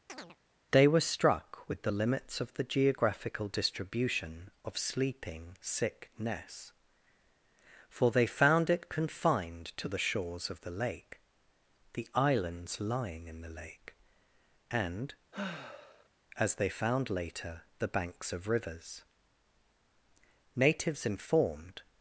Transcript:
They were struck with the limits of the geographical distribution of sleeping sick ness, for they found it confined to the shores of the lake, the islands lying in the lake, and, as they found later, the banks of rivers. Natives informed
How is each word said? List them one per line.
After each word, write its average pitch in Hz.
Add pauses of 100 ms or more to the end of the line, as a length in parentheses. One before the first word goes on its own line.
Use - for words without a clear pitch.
(720)
They 139
were 156
struck -
with -
the 107
limits 110
of 120
the 139
geographical 120
distribution 95 (140)
of -
sleeping 90
sick -
ness, - (1160)
for 123
they 117
found 156
it 175
confined 95
to -
the 95
shores 87
of 87
the 90
lake, 95 (760)
the 117
islands 90
lying 101
in 80
the 82
lake, - (760)
and, 104 (1200)
as 107
they 98
found 120
later, 87 (160)
the 107
banks 87
of 90
rivers. 104 (1500)
Natives 147
informed 95 (180)